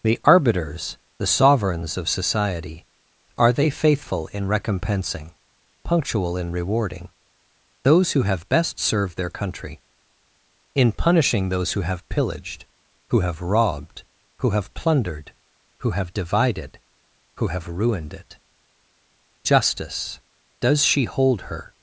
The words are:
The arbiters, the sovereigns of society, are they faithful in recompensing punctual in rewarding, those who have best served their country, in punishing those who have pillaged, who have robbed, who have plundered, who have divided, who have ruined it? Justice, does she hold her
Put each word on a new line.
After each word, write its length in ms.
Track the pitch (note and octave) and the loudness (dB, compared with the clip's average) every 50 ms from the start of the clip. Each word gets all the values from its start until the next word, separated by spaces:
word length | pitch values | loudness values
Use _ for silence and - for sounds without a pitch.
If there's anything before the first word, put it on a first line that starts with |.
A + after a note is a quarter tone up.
| - | 2
The 160 | A2 A2+ - - | 2 0 4 6
arbiters, 720 | C#3+ E3+ F#3 C#3+ B2+ F#2+ F2+ D#2+ D2+ D2+ D#2+ - - - _ _ _ _ | 6 6 8 6 4 2 2 -2 -4 -8 -10 -10 -12 -12 _ _ _ _
the 100 | _ G#2 | _ -2
sovereigns 720 | - - - C3+ C#3 C#3+ B2+ G#2 F#2+ F2 E2 E2 D#2 - | -2 2 4 6 6 6 4 2 -2 -2 -2 -6 -6 -6
of 100 | F#2+ E2 | -6 -4
society, 800 | - - - F2+ - - G#2+ G#2 G2+ F2+ E2+ D#2+ E2+ D#2+ D#2 _ _ _ _ _ _ _ _ _ _ _ | -4 -4 -4 -4 -2 -2 0 -2 -2 -2 -4 -8 -10 -12 -14 _ _ _ _ _ _ _ _ _ _ _
are 140 | - A#2+ A#2+ | 2 2 4
they 180 | B2 C#3+ C#3+ D#3 | 4 4 0 0
faithful 580 | - - - D#3 D3+ C#3+ - - F#2+ E2+ D#2+ - | 0 2 2 2 2 2 -2 -4 -4 -4 -4 -6
in 160 | - G#2 G2+ | -6 -4 -2
recompensing 880 | F#2+ G#2 G#2 - - G2+ F2+ - - G2+ G2 F#2 - - D#2 D2+ E2 - _ _ _ _ _ _ _ _ _ _ | 0 0 0 0 -2 -2 -2 0 -2 -2 -2 -2 -4 -6 -8 -10 -12 -18 _ _ _ _ _ _ _ _ _ _
punctual 540 | - E3+ E3+ - - - G#2+ F2+ F2 F2 | 0 0 0 0 0 -2 -2 0 0 -2
in 140 | F2+ F2 F2 | -2 -4 -2
rewarding, 580 | E2+ F2 F2 F2+ G#2+ A#2 A2 F2+ F2+ E2+ E2+ - _ _ _ _ _ _ _ _ _ _ _ _ _ _ _ | -4 -4 -2 -2 -2 -2 -2 -4 -6 -10 -14 -16 _ _ _ _ _ _ _ _ _ _ _ _ _ _ _
those 280 | C3+ D#3 F3+ F#3 - | 4 6 6 4 2
who 100 | - C#3+ | 0 0
have 260 | A2 G2 G2 E2+ - | 2 2 0 -2 -2
best 320 | _ - D#3+ E3+ - - - | _ 0 0 0 -2 -6 -6
served 380 | - - A2 G#2 G2+ F2+ - | -4 -2 0 0 -2 -2 -4
their 140 | - F2+ F2 | -6 -6 -6
country, 500 | - - G#2+ F#2+ F2+ - - D#2+ D2 - _ _ _ _ _ _ _ _ _ _ _ _ _ _ _ _ _ _ _ | -4 -4 -6 -6 -6 -8 -12 -12 -12 -14 _ _ _ _ _ _ _ _ _ _ _ _ _ _ _ _ _ _ _
in 160 | C#3+ B2+ A#2+ | 2 2 2
punishing 580 | - - - E3+ F3+ E3+ - - - G2+ F#2+ F#2 | 4 2 2 4 4 4 4 2 2 0 0 0
those 240 | F#2 F#2 F2+ - - | 0 0 -2 0 -2
who 80 | G#2 | -2
have 260 | E2 F2 F#2 F2+ _ _ | -2 -2 -4 -4 _ _
pillaged, 580 | - D3 C3 F#2+ - - - - - - - _ _ _ _ _ _ _ _ _ | -2 0 0 -2 -4 -8 -10 -12 -14 -16 -18 _ _ _ _ _ _ _ _ _
who 120 | - G#2+ | 0 2
have 200 | F2+ F2+ E2 D#2 | 2 0 -2 -4
robbed, 600 | F2 F2 G2+ A2+ A#2 F#2+ D2+ D2 C#2+ - - - - _ _ _ _ _ _ | -2 0 2 2 2 2 0 -4 -10 -14 -18 -20 -20 _ _ _ _ _ _
who 140 | _ - A#2 | _ -2 0
have 220 | G2 G#2+ G2 - _ | 0 0 -2 -4 _
plundered, 580 | - - E3 D#3 C#3+ G#2 F2+ D#2 D2+ D2+ - _ _ _ _ _ _ _ _ _ _ | -4 0 2 2 2 2 0 -6 -8 -12 -16 _ _ _ _ _ _ _ _ _ _
who 120 | - A#2+ | -4 -2
have 220 | F2 G2 F#2 F2 _ | -2 -2 -4 -4 _
divided, 640 | G2 F2 E2 - G#2+ B2 C3 F#2+ D#2+ D2 C#2 - - _ _ _ _ _ _ _ _ _ _ _ | -6 -4 0 0 2 2 2 0 -4 -8 -12 -16 -20 _ _ _ _ _ _ _ _ _ _ _
who 100 | - A2+ | -4 -4
have 200 | F2 D#2+ F2 E2+ | -2 -2 -4 -6
ruined 460 | E2+ E2+ F2+ G#2+ A#2+ A2 F2 D#2 D2 - | -6 -4 0 0 0 0 -2 -4 -8 -10
it? 240 | - - _ - _ _ _ _ _ _ _ _ _ _ _ _ _ _ _ _ _ _ _ _ _ _ | -12 -16 _ -20 _ _ _ _ _ _ _ _ _ _ _ _ _ _ _ _ _ _ _ _ _ _
Justice, 800 | - C#3+ C3+ - - - - D#2+ D2 - - - - - - _ _ _ _ _ _ _ _ | 2 2 2 2 0 -4 -4 -8 -8 -8 -10 -10 -10 -14 -18 _ _ _ _ _ _ _ _
does 240 | - B2 D3+ D3 - | 2 2 2 2 2
she 200 | - - C#3+ B2 | 0 2 0 0
hold 380 | - - - C3+ C3+ B2 F#2+ - | -2 0 2 2 2 2 0 -4
her 300 | - E2 D#2 - - _ _ | -10 -12 -12 -12 -18 _ _